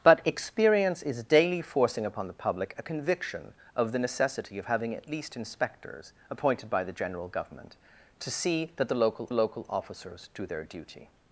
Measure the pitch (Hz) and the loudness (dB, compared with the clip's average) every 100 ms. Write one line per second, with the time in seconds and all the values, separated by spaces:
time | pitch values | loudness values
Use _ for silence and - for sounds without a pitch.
0 | 165 160 165 - - - 220 208 196 170 | 10 8 6 -4 -6 4 6 6 2 0
1 | 151 120 113 156 175 175 156 139 123 - | -6 -6 6 6 6 -2 -2 2 2 2
2 | 104 107 92 - 107 90 98 - - 156 | -4 -4 -8 -4 -4 -2 -6 -8 -8 -6
3 | 143 180 - 85 - - - - 113 123 | -2 -2 -4 -10 -12 -20 -8 -2 0 0
4 | 123 - 135 - - 98 95 113 117 110 | -2 0 0 0 -8 -10 -2 -2 -2 -8
5 | - 151 139 123 110 - 117 - - 69 | -8 -10 -10 -10 -12 -4 -4 -4 -16 -16
6 | - _ _ - 147 123 110 98 92 80 | -18 _ _ -2 0 0 0 -2 -2 -4
7 | 92 90 90 92 78 67 - - _ - | -6 -6 -6 -6 -8 -14 -18 -20 _ -20
8 | - _ - - 180 160 160 - 123 123 | -20 _ -8 -4 -2 -2 -4 -2 -2 2
9 | 113 - 120 120 110 - - 98 - - | 2 0 -4 0 0 -2 -4 -4 -4 -14
10 | 92 87 - - 92 80 78 87 76 - | -14 -16 -16 -10 -6 -6 -8 -12 -14 -18
11 | - _ _ | -20 _ _